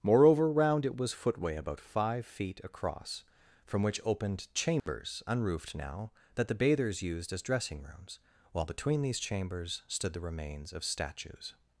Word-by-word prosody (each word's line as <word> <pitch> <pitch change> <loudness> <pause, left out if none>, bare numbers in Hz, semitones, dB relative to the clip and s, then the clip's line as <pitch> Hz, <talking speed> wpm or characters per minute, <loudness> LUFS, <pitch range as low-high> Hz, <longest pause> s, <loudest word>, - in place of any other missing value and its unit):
Moreover 150 +9 +9
round 150 -1 +5
it 135 - -1
was 125 -2 0
footway 90 -10 -1
about 75 - -6
five 110 +2 -1
feet 95 -4 -6
across, - - -6 0.4
from 105 - 0
which 105 0 +1
opened 100 -3 -2
chambers, 160 -4 0
unroofed 105 -9 -1
now, 110 +2 -7 0.2
that 120 - +1
the 110 - -1
bathers 125 - +3
used 85 -2 -4
as 95 -1 -4
dressing 105 - -1
rooms, 90 +6 -14 0.3
while 85 -2 -1
between 145 - 0
these 130 -5 0
chambers 90 -3 -4
stood - - -1
the 85 - -6
remains 75 -4 -8
of - - -8
statues. - - -4
105 Hz, 160 wpm, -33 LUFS, 85-125 Hz, 0.4 s, Moreover